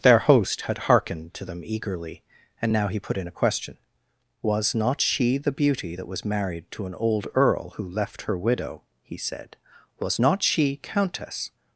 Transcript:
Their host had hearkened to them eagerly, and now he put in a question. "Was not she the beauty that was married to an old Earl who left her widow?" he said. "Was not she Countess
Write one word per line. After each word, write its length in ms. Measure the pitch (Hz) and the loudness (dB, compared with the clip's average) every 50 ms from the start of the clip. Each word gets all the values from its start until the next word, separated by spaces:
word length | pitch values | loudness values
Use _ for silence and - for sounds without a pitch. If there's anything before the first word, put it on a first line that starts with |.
Their 180 | - 127 120 110 | 8 8 8 8
host 420 | - - 139 120 98 - - - | 8 6 6 6 6 2 -4 -6
had 280 | - - 107 - - - | -4 -6 -6 -4 4 6
hearkened 440 | 127 113 - - 95 80 80 82 - | 6 6 6 0 -8 -8 -8 -12 -12
to 100 | - 98 | -10 -10
them 160 | 87 87 87 - | -8 -8 -8 -6
eagerly, 600 | - 110 110 - 104 95 85 85 80 85 - _ _ _ - _ _ _ _ | -6 -6 -4 -4 -4 -6 -4 -6 -10 -10 -14 _ _ _ -20 _ _ _ _
and 120 | - 113 | -2 0
now 160 | 110 107 104 98 | 0 0 0 0
he 100 | 95 104 | -2 -4
put 200 | - - - 98 | -4 -4 -4 -4
in 100 | 90 87 | -4 -6
a 140 | - - | -2 2
question. 360 | - 110 - - - - - _ _ _ _ _ _ _ _ _ _ _ _ _ | 2 2 2 0 -8 -12 -14 _ _ _ _ _ _ _ _ _ _ _ _ _
"Was 320 | - 107 104 107 107 - - | -2 0 0 0 0 -2 -2
not 280 | 113 110 120 143 - | 0 0 0 0 0
she 340 | - - - - 123 120 131 | -2 -2 0 0 2 2 0
the 160 | 139 143 143 | 0 -2 -4
beauty 420 | 135 - 147 143 135 - - 85 | 0 2 2 2 2 0 -4 -8
that 140 | 85 87 - | -8 -8 -8
was 180 | - 95 - - | -8 -8 -6 -4
married 460 | 107 104 104 101 92 85 85 85 _ | -2 -2 -2 -2 -2 -4 -6 -10 _
to 140 | - - 101 | -8 -8 -6
an 80 | 92 90 | -6 -4
old 320 | - 113 117 110 107 98 - - | -2 0 0 0 0 -2 0 2
Earl 360 | 131 139 123 90 - - 90 | 4 4 4 4 0 -4 -10
who 180 | - - 98 90 | -8 -8 -8 -4
left 340 | 90 104 104 - - - | -2 -4 -4 -4 -6 -10
her 160 | - - 101 87 | -4 -4 -4 0
widow?" 440 | 92 113 123 101 80 67 78 78 _ _ _ _ | 0 0 0 0 -2 -8 -8 -12 _ _ _ _
he 140 | _ _ 85 | _ _ -10
said. 400 | - - - - 64 55 - - _ _ _ - - _ _ _ _ | -8 -8 -8 -8 -8 -12 -16 -20 _ _ _ -20 -20 _ _ _ _
"Was 220 | 101 90 - - | -4 -4 0 2
not 240 | 120 139 185 196 - | 2 2 2 2 0
she 340 | - - - 151 139 139 | -2 0 2 0 0 0
Countess 720 | - - - - 202 202 180 - - - - - - - - _ _ _ _ _ | -6 -12 -4 0 0 0 0 -2 -8 -12 -10 -10 -10 -12 -12 _ _ _ _ _